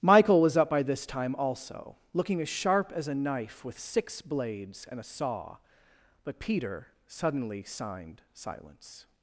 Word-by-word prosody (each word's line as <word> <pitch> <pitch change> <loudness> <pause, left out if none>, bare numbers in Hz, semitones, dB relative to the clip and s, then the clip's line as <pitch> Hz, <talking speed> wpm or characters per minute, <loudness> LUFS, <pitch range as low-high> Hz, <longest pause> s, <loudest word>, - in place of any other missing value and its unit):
Michael 200 -1 +10
was 165 0 +5
up 160 -1 +6
by 150 -2 +3
this 140 0 -2
time 130 -1 -3
also, 130 -1 -5 0.2
looking 180 0 0
as 155 - -3
sharp 195 +4 +2
as 155 -3 -4
a 140 - -2
knife 140 -4 -4
with 120 -2 -9
six 230 - -3
blades 110 - -6
and - - -10
a - - -10
saw, - - -6 0.7
but - - -9
Peter - - -3 0.2
suddenly 125 -11 -3
signed 90 -7 -10
silence. 75 -2 -14
140 Hz, 155 wpm, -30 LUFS, 120-165 Hz, 0.7 s, Michael